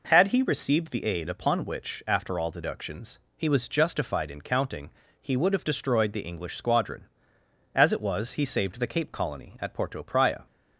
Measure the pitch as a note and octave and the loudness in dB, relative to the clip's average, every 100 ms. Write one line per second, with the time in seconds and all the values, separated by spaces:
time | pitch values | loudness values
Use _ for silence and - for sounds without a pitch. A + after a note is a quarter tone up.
0 | - E3 G3 B3 B3+ D3 - D3 D#3+ A#2+ | 8 8 8 4 2 2 4 2 2 -4
1 | G#2+ F2+ D#2+ F2+ C#3 F3+ G2+ A#2+ - - | -2 -2 -4 -2 0 0 -2 -6 -6 -8
2 | - G2+ - F2+ E2 F2 D#2+ C#2+ - D#2 | -2 -2 0 -4 -4 -4 -6 -6 -10 -10
3 | A#2 - _ _ D#3 C#3 - - E3 - | -10 -12 _ _ 0 0 2 0 0 0
4 | C3 F2+ D2+ D2 - B2+ C3+ D#2 C#2+ _ | -2 -2 -4 -8 -2 0 0 -6 -10 _
5 | _ _ - B2+ F3+ F#3+ - C#3+ - A#2 | _ _ -4 0 0 0 -2 -2 0 2
6 | A2 G#2 E2 E2+ F2 - A#2+ A#2 G2+ - | 2 -2 -6 -8 -8 -6 2 2 2 -8
7 | E2 _ _ _ _ _ _ C3 D#3+ G#3+ | -14 _ _ _ _ _ _ 2 4 4
8 | G#2 F#2 A#2 - C#3+ A#2 G2 A2 A#2+ E3+ | 0 -2 -2 -2 0 0 -2 -2 -4 -2
9 | D#3 - E2+ C#2 B1+ - G2+ - F#2 D#2 | -4 -4 -4 -4 -14 -10 -8 -4 -4 -6
10 | - C3 C3 - - _ _ | -2 2 2 0 -12 _ _